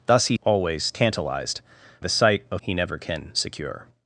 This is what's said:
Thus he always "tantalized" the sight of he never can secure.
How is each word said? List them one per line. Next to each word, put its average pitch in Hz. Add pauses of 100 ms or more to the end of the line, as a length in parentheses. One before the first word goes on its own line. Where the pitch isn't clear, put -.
Thus 123
he 120
always 87
"tantalized" 73 (400)
the 87
sight 107
of 92
he 95
never 80
can 78
secure. - (180)